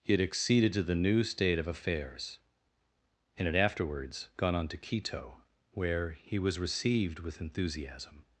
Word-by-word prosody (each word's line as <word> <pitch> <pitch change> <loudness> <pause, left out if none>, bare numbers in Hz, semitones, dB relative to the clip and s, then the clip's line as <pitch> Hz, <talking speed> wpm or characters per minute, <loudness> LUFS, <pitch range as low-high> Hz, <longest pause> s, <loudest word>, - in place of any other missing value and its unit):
He 105 - +3
had 100 - +5
acceded 110 +4 +4
to 100 - +2
the 90 0 0
new 100 +6 +4
state 95 -6 +2
of 80 - -3
affairs, 80 -7 -4 1.0
and 95 - -1
had 85 0 0
afterwards 75 -10 +1
gone 90 -1 +1
on 85 -2 -1
to - - -8
Quito, - - -6 0.3
where 85 -2 -1
he 100 +5 -5
was 95 -1 0
received 95 -1 +1
with 85 -1 -9
enthusiasm. 75 -5 -6
90 Hz, 155 wpm, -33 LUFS, 80-95 Hz, 1.0 s, had